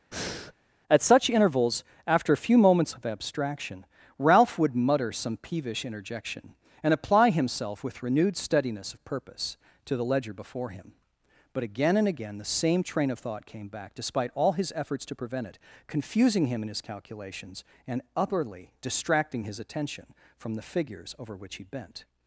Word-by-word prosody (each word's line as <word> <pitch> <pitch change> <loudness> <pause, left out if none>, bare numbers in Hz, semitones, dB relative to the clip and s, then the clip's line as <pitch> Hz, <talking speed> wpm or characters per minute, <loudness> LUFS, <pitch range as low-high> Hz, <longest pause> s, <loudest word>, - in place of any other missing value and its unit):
At - - +7
such 255 +2 +7
intervals, 135 - +3 0.2
after 165 -1 +3
a 145 - +5
few 240 +1 +5
moments 185 -7 +6
of 125 -2 -14
abstraction, 115 -2 -5 0.3
Ralph 235 - +7
would 155 -6 +1
mutter 125 -2 +2
some 115 -3 -4
peevish 135 -9 -6
interjection, 110 -2 -9 0.3
and 155 +1 +5
apply 210 - +5
himself 125 - -2
with 130 -2 -9
renewed 160 +10 +2
steadiness 125 - -1
of - - -27
purpose - - -6 0.3
to 140 - -2
the 120 - -3
ledger 130 -3 -1
before 125 +5 -9
him, 95 -1 -17 0.6
but 130 -2 -3
again 140 - +1
and 215 0 +4
again 110 - -4
the 105 - -12
same 170 +9 +2
train 145 -6 -1
of 125 - -5
thought 110 -2 -9
came 105 -2 -14
back 105 -1 -14
despite 125 0 -3
all 150 +7 +3
his 195 -1 -3
efforts 145 -3 -5
to 140 - -9
prevent 125 -2 -7
it, 90 - -19 0.3
confusing 200 - +2
him 120 -3 -4
in 110 - -7
his 105 - -4
calculations, 100 -2 -12 0.2
and 125 0 -5
utterly 140 - -3
distracting 155 -8 -1
his 105 -2 -9
attention 150 -1 -7 0.3
from 110 -2 -8
the 110 - -8
figures 170 -4 -6
over 115 -7 -13
which 95 0 -12
he 100 - -15
bent. 95 - -13
130 Hz, 170 wpm, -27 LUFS, 110-160 Hz, 0.6 s, At